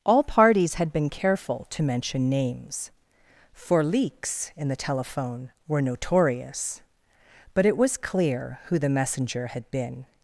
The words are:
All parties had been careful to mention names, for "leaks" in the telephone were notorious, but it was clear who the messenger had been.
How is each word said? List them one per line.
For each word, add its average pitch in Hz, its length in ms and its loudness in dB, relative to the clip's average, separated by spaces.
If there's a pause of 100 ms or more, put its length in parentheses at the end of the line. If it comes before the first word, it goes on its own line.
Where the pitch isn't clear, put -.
All 254 200 6
parties 220 520 6
had 165 180 -2
been 151 180 0
careful 190 600 -2
to - 120 -4
mention 131 480 0
names, 127 600 -4 (640)
for 165 320 0
"leaks" - 720 -2
in 151 120 -4
the 135 80 -2
telephone 127 760 -6 (160)
were 147 140 0
notorious, 131 1000 -2 (720)
but 190 140 4
it 202 100 4
was 262 220 2
clear 135 680 -2
who 175 120 0
the 143 100 0
messenger 131 600 -2
had 117 220 -10
been. 127 360 -6 (180)